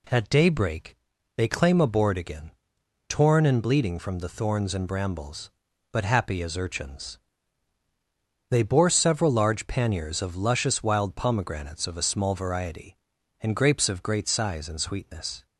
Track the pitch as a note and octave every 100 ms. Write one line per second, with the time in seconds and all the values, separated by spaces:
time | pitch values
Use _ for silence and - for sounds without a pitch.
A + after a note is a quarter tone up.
0 | - B2 G#2 C#3 F3 D3 F#2 D#2+ - _
1 | _ _ _ - A2+ - F3 F3+ D3 G#2+
2 | G#2 F#2 E2+ D2+ D#2 _ _ _ _ _
3 | _ - D3+ D#3 D3+ B2+ A2+ C#3+ G#2+ E2+
4 | - F2+ F2 - A2 G#2 G2 F#2+ F#2 F#2+
5 | G2 E2 D2 D#2+ - _ _ _ _ A#2
6 | G2 B2 - F#2 E2+ F#2 F#2 - C#2 C#2+
7 | - - _ _ _ _ _ _ _ _
8 | _ _ _ _ _ B2 G#2+ C3 F3 -
9 | E3 D#3 E3 A#2 G#2+ G#2+ - - A#2 F#2+
10 | D#2 F2 F2+ F2+ G#2+ B2 C#3 - A2 G#2+
11 | G2+ - B2+ A2+ F2+ D#2 D2 D#2 - E2+
12 | - G#2 G2 F#2 F#2 F2+ F2+ D#2 - _
13 | _ _ _ _ A2 G#2 C#3 C#3+ - F2+
14 | - G#2+ - - G#2+ D#2+ D2 D#2+ - G2
15 | - E2 - - _